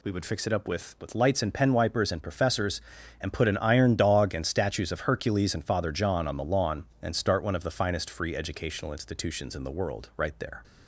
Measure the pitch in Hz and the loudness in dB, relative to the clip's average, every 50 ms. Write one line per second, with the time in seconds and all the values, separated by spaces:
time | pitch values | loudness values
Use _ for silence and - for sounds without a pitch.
0 | _ 101 92 90 85 - 113 - - 110 110 101 - - 90 82 - - - _ | _ -4 -6 -6 -4 -4 -4 -4 -2 -2 -2 -2 0 -2 -4 -4 -6 -10 -14 _
1 | 85 - - 107 120 135 135 - - 104 - - 139 135 131 117 117 110 - 120 | -16 -8 -2 2 2 2 2 2 -2 -2 0 2 2 4 4 4 2 2 2 0
2 | 104 - 87 82 - 85 - - 131 127 - - 104 101 - - - - - - | 0 0 -2 -6 -6 -10 -2 0 2 2 2 2 0 -2 -2 -6 -10 -16 -20 -20
3 | - - - - - 98 - - 123 107 98 - - 113 117 127 127 123 117 104 | -20 -20 -14 -8 -8 -8 0 2 4 4 4 2 4 4 6 6 6 6 6 6
4 | 104 101 104 104 104 95 87 80 80 - - - 101 101 - - 95 82 90 - | 6 6 8 6 6 4 0 -2 -4 0 0 2 0 0 0 -2 -2 -2 -4 -2
5 | - - 131 - - 117 104 101 101 95 - 82 - - 101 87 85 82 76 82 | 0 0 0 0 0 0 2 2 2 2 0 -2 -2 0 0 0 0 -2 0 0
6 | 104 101 92 85 80 73 71 69 69 76 95 98 90 78 78 73 82 - _ _ | 0 2 2 0 0 -2 -4 -4 -2 0 0 2 2 0 -2 -4 -8 -14 _ _
7 | - 85 82 - - - 95 98 76 101 95 92 87 85 - - 95 90 90 80 | -8 -6 -4 -2 2 2 2 2 2 0 -2 -2 -4 -6 -2 0 0 0 0 -2
8 | - - - - 85 82 78 69 78 78 73 - 82 80 - - - 78 76 73 | -4 -8 -6 -6 -4 -4 -4 -4 -6 -6 -8 -6 -8 -8 -6 -8 -8 -8 -8 -10
9 | - - 85 - - 87 - - 71 67 - 73 65 65 71 87 95 78 62 53 | -10 -10 -8 -6 -4 -4 -4 -6 -8 -8 -8 -8 -8 -6 -4 -4 -4 -4 -4 -8
10 | - - _ - 78 78 73 - - - - - - - - - - | -10 -14 _ -4 -4 -4 -4 -8 -12 -12 -12 -16 -18 -20 -20 -20 -20